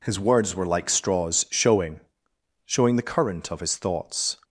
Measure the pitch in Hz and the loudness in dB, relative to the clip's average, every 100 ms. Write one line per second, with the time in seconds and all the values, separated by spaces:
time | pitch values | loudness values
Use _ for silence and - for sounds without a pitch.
0 | - 95 101 123 101 87 90 87 - - | -4 -2 4 4 2 -4 -2 -2 0 -2
1 | - 92 82 82 - - 123 104 82 80 | 0 -2 0 -2 -2 2 4 4 2 -8
2 | _ _ _ _ _ _ - - 120 120 | _ _ _ _ _ _ -6 2 4 2
3 | - - 127 85 - 82 85 - 98 85 | 0 0 0 -2 -8 -8 -6 -4 -2 -4
4 | - - - - _ | -4 -6 -6 -6 _